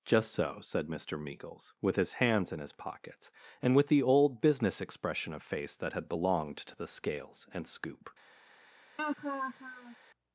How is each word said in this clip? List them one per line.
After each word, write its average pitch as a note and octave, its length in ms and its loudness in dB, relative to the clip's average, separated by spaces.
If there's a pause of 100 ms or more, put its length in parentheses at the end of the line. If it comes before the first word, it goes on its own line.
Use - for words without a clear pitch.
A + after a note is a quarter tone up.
'Just A2 280 4
so,' - 300 -2
said D#2 280 -2
Mister D#2 280 -4
Meagles, D2+ 640 -10
with G2 160 2
his F#2+ 180 2
hands A2 380 2
in E2+ 80 -6
his D2 120 -10
pockets, - 600 -14 (300)
and B2+ 140 4
with C#3+ 120 6
the C#3+ 140 6
old C3+ 400 6
business B2+ 400 2
expression - 500 -4
of D2+ 120 -8
face C#2+ 320 -4
that - 180 -6
had E2 160 -6
belonged E2+ 480 0
to - 180 -14
the E2+ 120 -8
scales - 680 -6
and E2 140 -6
scoop. - 420 -10 (2250)